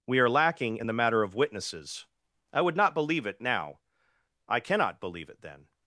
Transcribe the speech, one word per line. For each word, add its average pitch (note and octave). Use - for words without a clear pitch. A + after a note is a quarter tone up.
We B2+
are B2
lacking C#3
in A2+
the A2+
matter A2+
of G2
witnesses. G2
I D3+
would E3+
not F#3+
believe D3+
it G2+
now! F#2
I A#2
cannot C#3
believe E2+
it -
then. C#2+